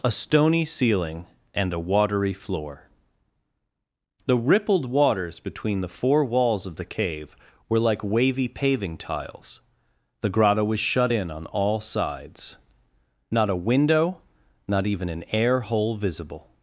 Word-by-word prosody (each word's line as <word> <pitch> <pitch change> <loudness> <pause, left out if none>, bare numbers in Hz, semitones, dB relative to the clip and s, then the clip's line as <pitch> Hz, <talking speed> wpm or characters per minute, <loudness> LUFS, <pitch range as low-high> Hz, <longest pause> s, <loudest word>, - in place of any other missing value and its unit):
A 125 - +3
stony 155 +7 +4
ceiling 95 - 0 0.3
and 95 -2 0
a 85 - -3
watery 100 +2 +1
floor. 85 -7 -8 1.4
The 125 - +4
rippled 180 - +3
waters 110 - +1
between 105 -3 -4
the 90 -2 -7
four 145 +4 +3
walls 120 -5 +1
of 90 -5 -10
the - - -6
cave 75 -2 -5 0.3
were 115 - +3
like 115 -1 +1
wavy 125 +5 +1
paving 125 -10 -1
tiles. - - -9 0.6
The 105 - 0
grotto 105 +1 +4
was 110 0 0
shut 125 +2 +2
in 95 -9 -1
on 80 +1 -10
all 105 +2 -1
sides. 110 - -4 0.7
Not 110 -2 +2
a 95 - 0
window, 155 - +2 0.5
not 100 0 +1
even 95 -3 -2
an 85 0 -7
air 120 +4 +3
hole 110 0 -1
visible. 100 -5 -6
110 Hz, 140 wpm, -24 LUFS, 95-125 Hz, 1.4 s, stony